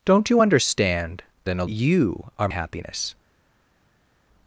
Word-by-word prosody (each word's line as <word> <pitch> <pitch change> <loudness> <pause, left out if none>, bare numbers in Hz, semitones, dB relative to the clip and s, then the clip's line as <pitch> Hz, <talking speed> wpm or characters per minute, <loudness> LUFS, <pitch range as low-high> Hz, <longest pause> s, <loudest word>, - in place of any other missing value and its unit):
"Don't 200 +4 +4
you 235 -1 +6
understand," 90 - +2 0.3
in 90 0 -3
a 90 - -3
you 135 +12 0
are - - +1
happiness?" - - -7
110 Hz, 110 wpm, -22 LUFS, -, 0.3 s, you